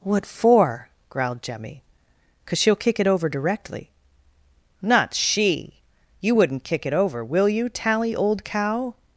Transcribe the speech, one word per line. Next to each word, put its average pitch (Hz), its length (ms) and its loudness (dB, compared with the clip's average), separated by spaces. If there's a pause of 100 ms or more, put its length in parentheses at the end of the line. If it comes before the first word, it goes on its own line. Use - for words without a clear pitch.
"What 196 220 0
for?" 185 640 4 (200)
growled 123 340 -4
Jemmy. 110 400 -12 (640)
"'Cause 170 120 -4
she'll 214 180 2
kick 226 240 -2
it 190 80 2
over 175 220 2
directly." 143 600 -6 (920)
"Not 202 320 2
she. - 680 -2 (400)
You 226 160 0
wouldn't 143 300 2
kick - 220 -4
it 135 80 -2
over, 147 300 0
will 175 240 0
you, 220 200 0
Tally, 226 460 -2
old 208 300 0
cow?" 220 500 -4 (220)